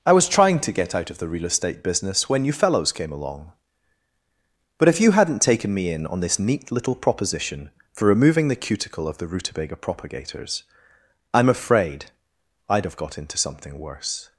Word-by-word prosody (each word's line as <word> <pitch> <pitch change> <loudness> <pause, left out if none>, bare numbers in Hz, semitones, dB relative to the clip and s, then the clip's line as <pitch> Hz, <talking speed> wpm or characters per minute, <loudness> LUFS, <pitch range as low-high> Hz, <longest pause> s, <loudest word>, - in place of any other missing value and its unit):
I 175 - +6
was 180 -1 +7
trying 195 -2 +5
to 110 - -2
get - - -3
out - - -4
of - - -16
the 85 - -6
real 85 +1 -6
estate 85 -1 -2
business 95 +4 0
when 135 0 +1
you 150 - 0
fellows - - +2
came 80 - -8
along. 70 +3 -11 1.3
But 160 - +5
if 170 +5 +5
you 225 -1 +8
hadn't 195 -7 +3
taken 115 -5 +3
me 95 -3 -2
in 80 -1 -6
on 90 +3 -6
this 90 +4 +1
neat 130 +5 -2
little 125 +1 -2
proposition 70 - -3 0.2
for 105 - -1
removing 150 +9 +5
the 125 -2 -2
cuticle 85 -7 -4
of - - -10
the 85 - -8
rutabaga 80 -3 -6
propagators - - -8 0.7
I'm 120 +1 +6
afraid 115 - +1 0.6
I'd - - +1
have - - -9
got - - -10
into 75 0 -11
something 70 0 -3
worse. 75 0 -7
100 Hz, 185 wpm, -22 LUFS, 80-135 Hz, 1.3 s, you